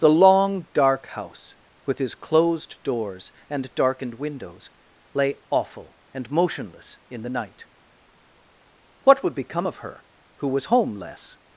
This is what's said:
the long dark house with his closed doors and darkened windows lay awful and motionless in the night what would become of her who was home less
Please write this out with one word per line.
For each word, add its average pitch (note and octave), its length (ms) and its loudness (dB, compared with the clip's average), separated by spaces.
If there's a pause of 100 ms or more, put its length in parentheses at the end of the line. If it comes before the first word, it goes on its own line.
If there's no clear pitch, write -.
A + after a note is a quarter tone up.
the D#3 80 6
long F#3+ 640 6
dark C3+ 360 2
house - 480 -12 (280)
with C3 140 -2
his B2+ 160 -4
closed E3 680 0
doors G#2+ 500 -6 (160)
and C3+ 280 -6
darkened C3 400 0
windows A#2+ 560 -12 (420)
lay C#3 280 0 (100)
awful A2+ 440 -4 (160)
and B2 200 -10
motionless C#3 680 -2 (140)
in A#2 100 -12
the A#2+ 80 -8
night A#2 380 -8 (1400)
what C4 180 6
would D#3 120 -2
become E3 340 -6
of D#3+ 120 -6
her - 260 -14 (320)
who C#3+ 140 -4
was C3+ 160 0
home G3+ 280 2
less F2 460 -12 (160)